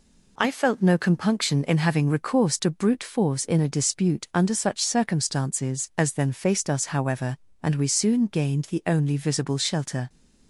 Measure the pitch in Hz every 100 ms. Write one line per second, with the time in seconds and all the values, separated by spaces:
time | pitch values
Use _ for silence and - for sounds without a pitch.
0 | _ _ _ - 233 - 262 - 185 175
1 | - 170 202 220 - 143 139 160 165 156
2 | 147 156 - 262 190 - 175 156 202 247
3 | - - 175 135 - 165 151 147 - -
4 | 185 151 - 175 185 220 202 - - 240
5 | 226 160 - 143 135 - 131 135 - -
6 | 151 - 139 131 180 196 - 139 - 147
7 | 135 131 127 131 - - 160 147 139 -
8 | 208 240 226 170 143 139 147 165 - 165
9 | 143 143 151 143 135 139 - 165 139 131
10 | 127 _ _ _